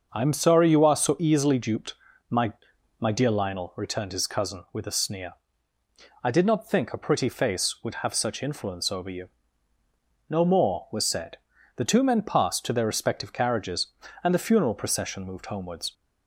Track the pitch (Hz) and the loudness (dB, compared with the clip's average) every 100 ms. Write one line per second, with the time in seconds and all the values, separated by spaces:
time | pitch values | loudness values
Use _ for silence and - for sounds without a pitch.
0 | _ 107 139 143 170 165 170 151 151 143 | _ -2 0 2 4 6 6 6 6 4
1 | - 143 160 151 143 131 110 110 - - | 0 0 2 4 4 2 0 -4 -4 -18
2 | _ _ _ 120 117 - _ _ _ _ | _ _ _ -2 -2 -6 _ _ _ _
3 | 113 107 123 104 98 95 87 - 104 - | -2 2 2 2 -2 -4 -8 -8 -6 -4
4 | 98 95 - - 98 98 - 113 101 - | -6 -6 -4 -2 -4 -6 -10 -10 -4 -4
5 | - 98 90 - _ _ _ _ _ _ | -4 -6 -10 -14 _ _ _ _ _ _
6 | - _ 123 123 196 220 - 196 120 - | -20 _ 0 2 2 0 0 -2 -2 -6
7 | - 151 123 - 127 92 - - 113 - | -2 0 0 0 -2 0 -2 -4 -10 -6
8 | 117 - 113 - 135 147 101 90 - 95 | -4 -2 -4 -4 -6 -6 -8 -6 -6 -6
9 | 92 90 90 _ _ _ _ _ _ _ | -8 -10 -12 _ _ _ _ _ _ _
10 | _ _ _ 156 175 185 117 85 - 107 | _ _ _ 2 4 4 4 0 -6 -4
11 | - 90 82 - _ _ _ - - 233 | -2 -4 -8 -16 _ _ _ -6 2 2
12 | 269 226 - 151 92 - - 120 113 - | 4 0 2 0 0 -2 -2 -2 0 0
13 | - - 107 - 123 113 95 87 - _ | -2 -4 -8 -2 0 0 -2 -6 -6 _
14 | - - 175 175 - 220 139 101 101 - | -20 -4 0 0 4 2 4 -2 -4 -4
15 | 95 - 95 92 - 104 90 85 - _ | -4 -8 -10 -12 -8 -8 -8 -10 -10 _
16 | _ _ | _ _